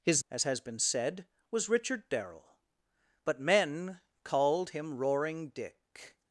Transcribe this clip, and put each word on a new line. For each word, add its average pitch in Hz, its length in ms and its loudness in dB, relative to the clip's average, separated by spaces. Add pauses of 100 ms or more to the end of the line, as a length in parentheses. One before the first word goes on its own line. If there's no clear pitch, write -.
His 165 260 4
as 123 140 -4
has 135 160 0
been 113 200 -10
said, 151 480 -2 (220)
was 226 180 -2
Richard 233 400 0
Darrell; 92 500 -6 (640)
but 143 160 0
men 175 600 2 (220)
called 147 480 2
him 151 260 -6
Roaring 143 540 0
Dick. - 680 -14 (140)